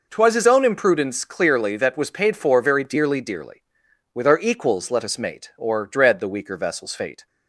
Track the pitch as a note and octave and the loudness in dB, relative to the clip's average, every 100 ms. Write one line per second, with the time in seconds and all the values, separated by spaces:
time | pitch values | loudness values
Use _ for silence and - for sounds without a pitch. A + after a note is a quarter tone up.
0 | _ - A3+ A3+ A3 C4 B3+ G3 G3+ D#3 | _ 2 2 4 4 4 2 0 0 0
1 | C3+ A#2+ - - E3+ B2+ G#2 G#2+ C3 D3+ | -2 -6 -12 -2 2 2 0 0 -2 -2
2 | C#3+ - G#3 - D#3 B2+ C3 C#3 C3+ D3+ | -6 -2 -2 0 2 2 2 0 -2 -2
3 | D3+ C#3 A2+ F2+ B1+ - _ _ _ _ | 0 -2 -6 -10 -12 -20 _ _ _ _
4 | _ A#2+ B2+ D#3 A3 A#3 C#3+ F#2+ - A#2+ | _ -2 2 4 2 -2 -2 -2 -2 -4
5 | A2 - G2+ D#2 - _ A#2 A2 G2+ C3+ | -4 -6 -8 -8 -20 _ -4 -4 -4 4
6 | C3 G2 G2+ G2+ G2 F2+ F2 - - - | 4 4 -4 -6 -8 -6 -6 -6 -14 -10
7 | F#2 - _ _ | -10 -10 _ _